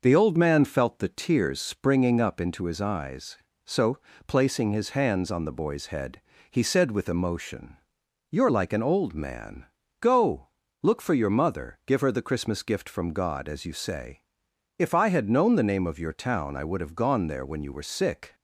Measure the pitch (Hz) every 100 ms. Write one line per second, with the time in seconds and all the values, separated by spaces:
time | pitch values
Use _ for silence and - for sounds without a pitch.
0 | 127 151 214 165 170 156 139 - 120 _
1 | 98 - - 156 80 67 - - 131 135
2 | 123 120 110 - 90 - 87 82 101 92
3 | 69 65 - - _ _ - - 113 139
4 | _ - - 135 135 - 107 107 101 135
5 | 135 95 90 87 78 64 76 71 - 78
6 | 65 - _ _ _ 127 113 185 160 104
7 | - 87 90 87 - - - 78 _ _
8 | _ _ _ 175 254 113 90 107 120 190
9 | 143 78 71 60 53 58 - _ _ _
10 | 233 254 196 73 - _ _ _ 185 226
11 | - 143 104 110 160 78 62 - - 135
12 | 135 113 - 127 - 104 - 104 - -
13 | 87 80 90 71 73 73 - 73 - 80
14 | 60 67 _ _ _ _ _ - 175 170
15 | 214 175 104 123 214 220 104 98 90 78
16 | 80 - 123 110 71 69 78 95 80 85
17 | 120 127 82 67 67 76 71 69 - -
18 | 185 80 - _